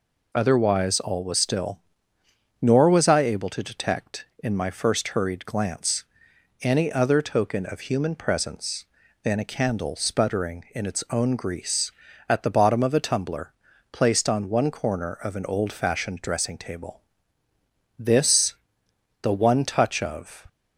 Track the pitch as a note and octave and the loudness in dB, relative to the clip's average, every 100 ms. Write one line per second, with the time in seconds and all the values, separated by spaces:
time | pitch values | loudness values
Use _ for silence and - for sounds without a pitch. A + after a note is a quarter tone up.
0 | _ _ _ A#2+ A#2 C3 A2 G2 F#2 - | _ _ _ 0 2 4 4 2 0 -2
1 | - F#2 F#2 F2 - G#2 F2+ F#2+ _ _ | -4 -6 -4 -2 -2 -2 -4 -8 _ _
2 | _ _ _ _ _ _ A#2+ A#2 D#3+ F3+ | _ _ _ _ _ _ 6 8 8 6
3 | D#3+ D3+ C3 G#2 G2 - - - - F2+ | 6 4 2 -2 -4 -6 -10 -6 -4 -4
4 | _ - - _ A2+ G2 F#2 - A#2 G#2 | _ -18 -18 _ -4 -2 -4 0 0 0
5 | - A#2 F#2+ F2+ - G#2+ G2+ D#2+ - - | -2 -2 -2 -4 -6 -4 -4 -4 -4 -4
6 | - _ _ _ _ _ B2+ C#3 E3 C3 | -8 _ _ _ _ _ 0 0 0 0
7 | B2+ C#3+ D3 A#2 G#2 G2+ F#2 G2+ - C3 | 2 2 2 -2 0 -4 -4 -10 -4 -2
8 | D#3 E3 - F2 - - - - - _ | -2 -4 -2 -2 -2 -8 -10 -10 -14 _
9 | _ _ A2 G#2 G#2 - B2+ A2 D2+ D2+ | _ _ -2 -2 -4 -2 -2 -2 -6 -4
10 | - - A2 G2+ F2 E2+ - - G2+ - | -2 0 0 0 -4 -8 -12 -8 -6 -6
11 | - A#2 A#2+ B2 G2 F2 - - - _ | -4 -2 0 0 -4 -6 -4 -4 -4 _
12 | - - - A2+ - G#2+ G#2 A#2 B2+ D3+ | -20 -20 -2 0 2 4 4 4 2 0
13 | - A2+ F2 D#2 D#2 _ _ _ _ - | 0 -4 -4 -8 -10 _ _ _ _ 0
14 | A#2+ G#2+ - A2 G2 A2+ D3 - A#2+ F#2 | 2 2 0 -2 0 0 0 -2 -4 -2
15 | E2+ - G#2+ F#2+ F2+ G2 G#2 - F#2+ E2 | -6 -6 -8 -6 -4 -2 -2 -2 -2 -2
16 | - F2+ - E2+ - E2+ - E2+ F2 - | -6 -8 -4 -4 -4 -8 -12 -12 -12 -16
17 | _ _ _ _ _ _ _ _ _ - | _ _ _ _ _ _ _ _ _ -6
18 | A2+ A#2 - - - - _ _ _ _ | 4 4 6 2 2 -4 _ _ _ _
19 | _ _ A2 G2 A2+ B2+ C#3 - A2+ - | _ _ -2 4 4 4 2 2 2 0
20 | E2 D#2 - - - _ _ | -6 -8 -16 -20 -20 _ _